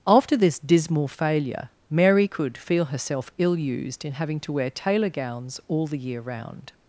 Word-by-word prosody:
After 255 +9 +7
this 180 - +4
dismal 160 -1 +3
failure 150 -4 -2 0.2
Mary 190 +5 +6
could 145 -10 -4
feel 170 +2 0
herself 135 -2 -5
ill 175 -1 +2
used 135 0 -5
in 145 - -6
having 155 0 -4
to 150 - -7
wear 135 -3 -1
tailor 200 +8 0
gowns 130 -3 -7
all 160 -1 -1
the 150 0 -5
year 125 -2 -7
round. 120 -1 -11
150 Hz, 175 wpm, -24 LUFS, 130-170 Hz, 0.2 s, After